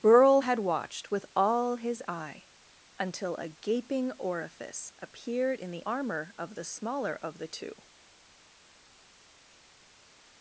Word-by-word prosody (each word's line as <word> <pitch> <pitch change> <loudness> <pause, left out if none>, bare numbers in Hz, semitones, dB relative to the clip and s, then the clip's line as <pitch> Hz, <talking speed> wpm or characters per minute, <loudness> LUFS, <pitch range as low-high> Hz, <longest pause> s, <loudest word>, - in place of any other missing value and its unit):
Burl 260 +5 +11
had 250 -3 +2
watched 175 -2 -2
with 200 -1 -1
all 240 +5 +4
his 235 0 -4
eye 160 -5 -7 0.5
until 185 -1 -3
a 165 - -7
gaping 250 - -1
orifice 175 -3 -6
appeared 255 +1 -2
in 180 -1 -9
the 170 -1 -9
armor 215 - -3
of 170 +6 -8
the 170 - -8
smaller 235 - -3
of - - -9
the - - -7
two. - - -10
215 Hz, 120 wpm, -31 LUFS, 175-245 Hz, 0.5 s, Burl